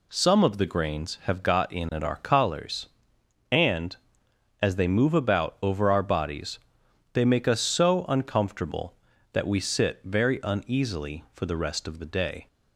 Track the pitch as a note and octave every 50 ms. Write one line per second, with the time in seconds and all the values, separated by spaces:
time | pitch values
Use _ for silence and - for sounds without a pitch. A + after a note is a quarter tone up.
0 | _ _ - - - F3 G3 G#3+ F#3 C3 G#2 G2 G2 E2 - F2 D#2+ D2+ D2+ D2+
1 | D#2+ E2+ - - - - F#2 F#2 - F#2 F2+ F#2 - - - F2 E2+ E2 D#2+ D#2
2 | D#2+ D#2 D2+ - - - D3 C#3 B2+ F#2+ D2+ D2 C2+ - - - - _ _ _
3 | _ _ _ _ _ _ _ _ _ _ A#2+ D#3 E3+ C3 F#2 E2 E2+ F2 - _
4 | _ _ _ _ _ _ _ _ _ _ _ _ G#2 G2+ F#2 G2 F#2 F2 F#2 G#2+
5 | C3 D#3 D#3+ E3 C3 A#2 G2+ F2 D#2+ D#2 - _ - G2 F#2+ G2 G#2 G2+ G2 G2+
6 | F#2+ G2+ G2 D#2+ D2+ D2 D2+ C#2+ - - - - _ _ _ _ _ _ _ _
7 | _ _ _ B2 B2 B2 B2+ A#2+ A#2+ C3 A#2 - - - - - F3 F3 F#3 F3+
8 | - - C#3 C3+ B2 - - A2+ G#2 F#2+ - - F2+ D#2 - - D#2+ F2 _ _
9 | _ _ _ _ _ _ - G#2+ - - G2+ G2 - - - - A#2 E2 - -
10 | - F#2+ F#2 G#2 A#2 B2+ C3+ - - G#2 G2+ G2+ - - B2 C3+ C#3 A#2 G2 D#2
11 | D2 D2 D2+ D#2+ - _ _ - - E2+ E2+ D#2+ D#2+ D2 D2+ - - E2 D#2 D#2+
12 | E2 D2+ - F#2 F2+ D2 - - - _ _ _ _ _ _